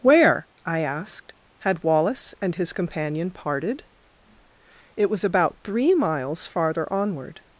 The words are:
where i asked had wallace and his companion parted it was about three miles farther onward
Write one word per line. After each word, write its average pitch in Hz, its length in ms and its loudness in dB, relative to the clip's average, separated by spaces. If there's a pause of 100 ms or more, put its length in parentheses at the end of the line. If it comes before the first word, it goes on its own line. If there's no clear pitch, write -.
where 247 460 6 (180)
i 165 140 -2
asked 156 540 -6 (260)
had 185 220 -2
wallace 160 580 2
and 185 140 -2
his - 180 -4
companion 160 580 -4
parted 156 540 -6 (1120)
it 202 140 2
was 202 140 -2
about 180 400 2
three 247 300 2
miles 160 520 -2
farther 160 460 -2
onward 180 480 -4 (200)